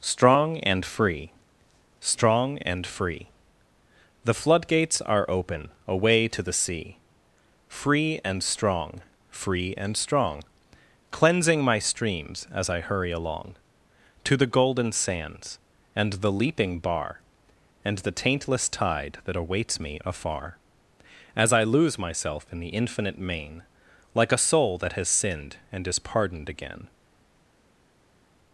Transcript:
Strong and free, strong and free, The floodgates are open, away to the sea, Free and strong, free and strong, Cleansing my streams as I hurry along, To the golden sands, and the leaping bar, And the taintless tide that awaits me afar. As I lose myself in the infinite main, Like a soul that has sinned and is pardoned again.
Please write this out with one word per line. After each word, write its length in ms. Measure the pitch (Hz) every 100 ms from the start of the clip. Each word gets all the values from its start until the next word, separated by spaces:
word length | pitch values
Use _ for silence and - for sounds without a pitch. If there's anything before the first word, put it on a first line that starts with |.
Strong 540 | - - 127 139 156 160
and 220 | 98 92
free, 480 | - - 104 78 78 - _ _ _ _ _ _
strong 580 | - - 113 113 131 143
and 240 | - 90 87
free, 420 | - 92 78 - _ _ _ _ _ _ _ _ _
The 100 | -
floodgates 680 | - 151 170 165 160 160 -
are 300 | - 104 -
open, 400 | 92 90 80 76 - -
away 400 | 92 110 113 113
to 120 | -
the 120 | 90
sea, 440 | - - 85 - - _ _ _ _ _ _ _
Free 520 | - 139 147 156 156
and 180 | 98 95
strong, 580 | - - 104 90 76 92 - _ _
free 460 | - - 90 90 98
and 180 | 101
strong, 460 | 107 - 143 104 71 - _ _ - _ _ _
Cleansing 500 | - 160 180 165 156
my 160 | 131 107
streams 720 | - - 113 87 73 - -
as 160 | 98 92
I 140 | 87
hurry 300 | - 101 90
along, 460 | 85 82 80 - - _ _ _ _ _ _
To 120 | -
the 120 | 139 131
golden 440 | 131 131 127 117
sands, 680 | - - 87 78 90 - - _ _ _
and 180 | 107 104
the 180 | 98 104
leaping 480 | 98 127 - 95 87
bar, 420 | 90 82 - - _ _ _ _ _ _
And 140 | 101 101
the 160 | 101
taintless 540 | - 123 139 - 127 -
tide 500 | - 98 76 71 -
that 100 | -
awaits 440 | 90 85 95 113 -
me 200 | 78 76
afar. 540 | 92 - 85 76 - - _ _ _ _ - - -
As 180 | - 110
I 100 | 117
lose 360 | 110 135 165 -
myself 480 | 87 80 82 76 -
in 80 | 85
the 100 | 85
infinite 500 | 104 120 - 98 -
main, 420 | 92 82 73 80 - _ _ _ _
Like 160 | 117 113
a 120 | 123
soul 360 | - 160 120 90
that 140 | 92
has 160 | - 90
sinned 480 | - 104 80 71 - _
and 160 | 95 90
is 120 | -
pardoned 500 | - 113 98 87 71
again. 400 | 78 69 - - _ _ _ _ _ _ _ _ _ _ _ _ _ _ _ _